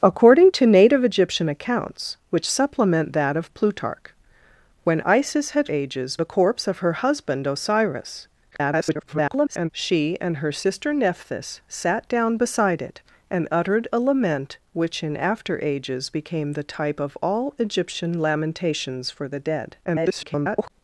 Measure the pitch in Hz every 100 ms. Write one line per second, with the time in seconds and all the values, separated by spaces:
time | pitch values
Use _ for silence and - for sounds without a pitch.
0 | 190 - 233 277 370 - 240 190 220 277
1 | 247 196 175 - 160 147 - 240 - -
2 | - - _ 170 - - 277 - 202 160
3 | 151 156 139 151 170 - 214 202 - -
4 | - _ _ _ _ _ _ _ - 160
5 | - 220 294 294 285 294 285 151 135 131
6 | 131 - 165 - 180 247 - 185 175 170
7 | 262 294 - 135 139 139 - 214 214 135
8 | - - - _ _ - 143 160 165 156
9 | - 151 147 269 294 - 170 - - 170
10 | 151 175 180 151 151 139 190 - 294 294
11 | 208 170 - 120 - - _ - 170 208
12 | _ 240 226 226 240 - 202 170 - -
13 | _ _ _ 180 156 165 180 214 226 240
14 | 247 269 196 147 139 - _ 165 165 -
15 | 156 147 170 220 - 165 147 139 131 127
16 | 135 156 - 165 147 147 143 - 147 147
17 | 143 - 170 214 277 - 220 - 170 -
18 | 170 170 156 151 156 156 175 147 - 131
19 | 123 - 139 139 147 156 - - - 160
20 | 165 - - 147 147 220 - _